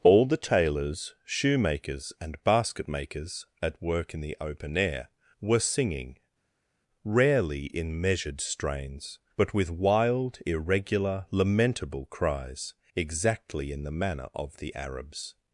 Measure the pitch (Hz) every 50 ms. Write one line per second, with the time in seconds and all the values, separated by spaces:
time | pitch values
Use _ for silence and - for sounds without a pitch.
0 | - 90 95 107 131 131 156 - - - 120 95 85 78 73 73 71 73 78 -
1 | - - - _ _ - - - - 139 143 135 107 82 73 73 - - 69 69
2 | - - - _ 82 78 73 - _ 98 107 117 113 - - - 76 - 73 71
3 | 69 - - 76 78 85 - - - _ _ _ - 82 - _ 87 85 85 85
4 | 82 - - 80 76 73 - _ 76 78 73 - 78 73 76 90 98 90 71 64
5 | 62 _ _ _ _ _ _ _ 104 104 117 113 - - - - 135 104 78 67
6 | 62 65 65 _ _ _ _ _ _ _ _ _ _ _ _ _ _ _ _ _
7 | _ 107 107 120 131 143 143 127 92 76 73 71 71 69 - 82 82 80 80 82
8 | 87 95 95 85 - - 69 69 - - - - - 73 69 69 69 69 69 76
9 | - - - _ _ _ _ - 101 - - 104 92 82 85 85 92 95 104 110
10 | 117 120 123 131 131 127 - - - 85 82 80 80 85 95 101 101 - 107 101
11 | 98 98 95 95 90 _ - 95 95 98 101 107 117 127 120 - 78 69 64 67
12 | 67 _ - - 90 80 71 67 65 64 65 - - - - _ _ _ _ 90
13 | 85 76 80 78 82 110 110 - _ - - 76 71 71 71 69 71 73 73 82
14 | 98 98 82 67 64 - _ - 73 71 - - - 73 - 64 69 67 65 64
15 | 64 71 69 - - - - _ _ _